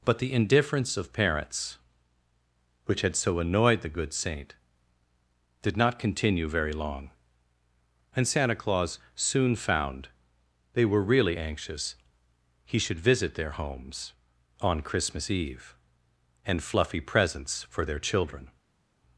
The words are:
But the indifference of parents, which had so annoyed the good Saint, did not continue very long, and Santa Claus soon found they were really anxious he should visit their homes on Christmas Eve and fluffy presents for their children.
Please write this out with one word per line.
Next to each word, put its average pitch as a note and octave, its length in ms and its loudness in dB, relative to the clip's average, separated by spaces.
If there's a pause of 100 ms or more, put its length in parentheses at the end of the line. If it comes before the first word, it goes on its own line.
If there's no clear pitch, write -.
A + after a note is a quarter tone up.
But A#2 140 4
the C3 160 -2
indifference C3 640 4
of F#2 160 -6
parents, - 640 0 (1080)
which G2 160 0
had F2+ 140 0
so F2 240 0
annoyed G2+ 420 4
the D#2+ 140 -8
good D#2+ 180 -4
Saint, D2 420 -6 (1040)
did F#2 160 0
not A#2+ 220 2
continue F#2 480 0
very D#2 260 -2
long, D2 380 -6 (1040)
and B2+ 120 2
Santa B2+ 280 2
Claus F2+ 420 0 (160)
soon C3 420 0
found C#2+ 540 -2 (640)
they A#2+ 120 4
were G#2 180 4
really G2 340 2
anxious D#2+ 640 -8 (680)
he - 140 -2
should F2+ 220 -2
visit G2+ 340 4
their D#2 160 -4
homes C#2 640 -10 (480)
on E2+ 200 2
Christmas - 480 -4
Eve D#2 460 -4 (680)
and F2 180 0
fluffy E2+ 380 0
presents - 680 0
for E2 160 -4
their D2 140 -4
children. D#2 520 -2 (680)